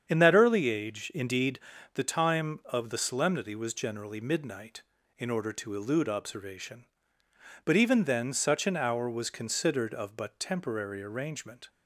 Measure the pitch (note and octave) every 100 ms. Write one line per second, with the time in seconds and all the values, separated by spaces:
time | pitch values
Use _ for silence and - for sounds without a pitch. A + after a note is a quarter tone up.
0 | _ D#3+ E3+ F#3 A#3 A3 C3 G#2+ G#2+ A2
1 | - E3 B2 B2+ C3 C3 - - - -
2 | C3 - E3 D#3+ D#3 D#3 - B2 A#2 A2+
3 | - B2 E3+ E3 G#2 G#2+ A2+ - A#2+ G#2
4 | G#2 G#2+ A#2 D#3+ C3+ F#2+ A2 - _ _
5 | _ _ A#2+ A#2 G#2+ G#2 A2+ G2+ G#2+ D#3+
6 | A#2+ G#2 - G#2+ G2 F#2+ - A#2 _ _
7 | _ _ _ _ - - - F3 A#3 B3
8 | D3+ A#2+ B2 C3+ - - G3+ F3 B2 A#2+
9 | A#2+ A#2 A2+ - A2+ - E3+ C3+ A2 A#2+
10 | G#2 A2 G#2 _ - F#3 C3+ A2 G2+ G2
11 | G2+ A2+ D3+ D#3 A2 A#2+ - _